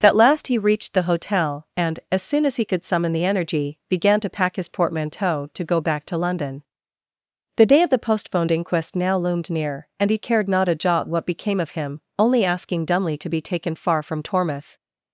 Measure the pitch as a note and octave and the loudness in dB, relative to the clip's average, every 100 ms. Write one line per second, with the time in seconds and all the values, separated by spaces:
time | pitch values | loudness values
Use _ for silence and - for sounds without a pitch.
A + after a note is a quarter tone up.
0 | G#3 G#3 A#3+ D4+ - A#3+ G3+ G#3+ - F#3+ | 6 6 4 4 0 0 2 0 0 -2
1 | F3 E3+ - G3 D#3 C#3+ - - E3+ E3 | 0 -2 0 -2 -2 -4 -8 -4 -4 -4
2 | _ F#3+ - D4 D4 B3+ G#3+ F3+ - F3 | _ -4 0 0 0 0 -2 -2 -2 0
3 | E3+ E3 F3+ G3+ E3 D3+ C#3+ - _ F3 | 0 0 0 -2 -2 -2 -4 -8 _ 0
4 | G3+ G#3 G3+ - F#3 - F3 - E3+ D#3+ | 2 2 0 -2 -2 -2 -8 -2 -2 0
5 | D3+ - F#3+ D3+ C#3+ - E3+ E3+ D#3 D3 | -6 -2 -2 -2 -6 -8 -2 0 0 -4
6 | - E3 F3 F3+ C#3 C3+ _ _ _ _ | -4 -4 -2 -2 -6 -8 _ _ _ _
7 | _ _ _ _ _ - G#3+ C#4+ F4 B3 | _ _ _ _ _ 2 6 6 6 2
8 | - G#3+ - F3+ E3 E3 E3+ E3+ E3 F3+ | 0 -2 0 -2 0 0 0 -2 -2 -2
9 | F3+ F#3+ F3 F3 E3 D#3+ D3+ C#3 - _ | 0 0 0 -2 -2 -4 -4 -6 -14 _
10 | G3+ A3 - A3+ F#3+ F#3+ F#3 D#3+ F3+ E3+ | 0 0 0 0 2 0 2 0 0 0
11 | B2+ E3 E3+ E3+ G#3 G3 E3 - C#3+ C#3+ | 0 -4 -4 -6 -2 -2 -2 -6 -8 -10
12 | _ - A3+ B3+ F#3 F3+ - E3+ D#3+ F3+ | _ 0 2 4 2 -2 -4 -4 0 0
13 | F3+ D3+ E3+ D#3+ - F3 - D#3+ - D#3+ | 0 -4 -4 -4 -4 -4 -4 -4 -2 -2
14 | - D#3 - F#3 F3 C#3+ - - _ _ | -2 -8 -2 -2 -2 -6 -12 -20 _ _
15 | _ | _